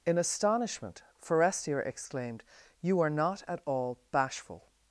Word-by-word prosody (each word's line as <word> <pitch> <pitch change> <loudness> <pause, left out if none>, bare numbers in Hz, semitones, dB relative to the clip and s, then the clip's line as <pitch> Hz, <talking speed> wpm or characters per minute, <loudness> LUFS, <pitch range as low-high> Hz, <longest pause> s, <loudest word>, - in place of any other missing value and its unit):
In 170 0 +3
astonishment, 210 +6 +1
Forestier 165 -3 +2
exclaimed: 125 -3 -6 0.4
"You 180 +1 +3
are 155 - +4
not 160 +6 0
at 175 -1 -5
all 125 -3 -2
bashful!" 135 -3 -2
160 Hz, 120 wpm, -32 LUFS, 135-175 Hz, 0.4 s, are